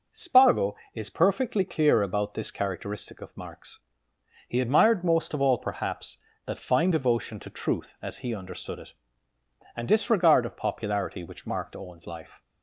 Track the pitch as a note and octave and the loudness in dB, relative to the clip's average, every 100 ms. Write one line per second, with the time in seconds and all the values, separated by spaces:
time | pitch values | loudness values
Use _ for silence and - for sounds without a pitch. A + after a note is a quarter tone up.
0 | _ - - B3+ C4 A2+ G2+ - - - | _ -12 4 6 6 4 0 -2 -12 -8
1 | G#2+ - F#3 - C4 G#3+ F#3 - D3+ A#2 | -8 2 2 2 -2 -2 -2 2 4 4
2 | G2 G#2 G#2 - G#2+ - G2+ F2+ G2+ G#2 | 2 0 -2 -4 -8 -2 -2 -2 -6 -8
3 | - - G2+ - F2 D#2+ - - _ _ | -8 -12 -12 -10 -12 -10 -14 -14 _ _
4 | _ _ _ _ _ B2 A#2+ D3 G#3+ G#3 | _ _ _ _ _ -2 2 4 4 2
5 | F3 E3 - C#3+ C3+ B2 - - G2+ F#2 | 2 0 0 0 2 2 -2 -4 -4 -4
6 | - - _ _ - A2 - C3 F3+ D3+ | -10 -14 _ _ -8 -8 0 2 2 2
7 | B2+ A#2 - G#2 - - - G2+ - _ | 2 0 -2 -10 -10 -6 -2 -2 -4 _
8 | G2+ - B2 G#2 F#2 F#2 - F2 E2 _ | -8 -6 -6 -6 -6 -8 -8 -8 -10 _
9 | _ _ _ _ _ _ - - A#2+ G#3+ | _ _ _ _ _ _ -14 -8 0 0
10 | - G3+ F3 C#3 A#2 - G#2+ - G#2 G#2 | 2 2 6 4 2 -4 -4 -2 -2 -2
11 | F#2 F#2 E2+ F2 A2+ F#2+ F2 G2 F#2 E2+ | -2 -6 -10 -10 -6 -6 -6 -10 -12 -12
12 | - E2 D#2+ - _ _ | -10 -10 -12 -20 _ _